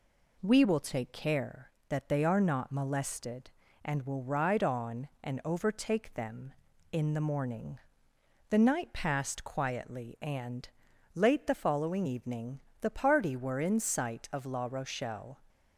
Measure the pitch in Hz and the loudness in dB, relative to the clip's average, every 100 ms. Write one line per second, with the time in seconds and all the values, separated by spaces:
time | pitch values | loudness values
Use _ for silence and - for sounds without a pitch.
0 | _ _ _ _ 190 262 254 151 - 139 | _ _ _ _ 6 6 8 4 0 -4
1 | 123 - 151 151 113 - - _ _ 139 | -4 -4 0 0 -2 -10 -20 _ _ -4
2 | - 147 156 196 185 131 - 139 139 139 | 0 2 4 4 4 2 -2 -4 -2 -2
3 | 143 - 120 123 - _ _ _ - 147 | -2 -8 -8 -10 -14 _ _ _ -4 -2
4 | 131 135 127 143 165 214 180 123 117 117 | -2 -6 -2 0 2 4 2 0 -4 -6
5 | 139 _ - 135 151 170 214 - - 220 | -8 _ -6 -4 -2 0 0 -2 -2 -2
6 | - - 113 117 131 - _ _ _ 165 | -2 -8 -8 -8 -14 -16 _ _ _ -2
7 | 151 151 151 143 127 113 143 139 - _ | 0 0 0 0 -2 -6 -10 -12 -18 _
8 | _ _ _ _ _ 214 233 311 - - | _ _ _ _ _ 6 6 4 -4 -4
9 | 170 139 135 - - - 131 123 - 123 | 0 0 -2 -8 -6 -2 -2 -2 -8 -10
10 | 117 - 151 135 120 123 - _ - - | -10 -8 -6 -4 -6 -8 -10 _ -20 -20
11 | _ 165 214 294 - 262 175 147 160 190 | _ 4 4 4 0 0 2 2 0 0
12 | 170 123 123 120 117 135 - _ 220 - | -2 -2 -4 -6 -6 -10 -16 _ -4 2
13 | 269 302 185 127 131 131 170 220 - - | 4 4 4 -2 -2 0 2 0 0 -2
14 | 120 113 - 143 131 127 123 131 131 - | -2 -6 -8 -8 -4 -4 -4 -4 -6 -6
15 | 123 104 104 135 - _ _ | -6 -6 -10 -18 -20 _ _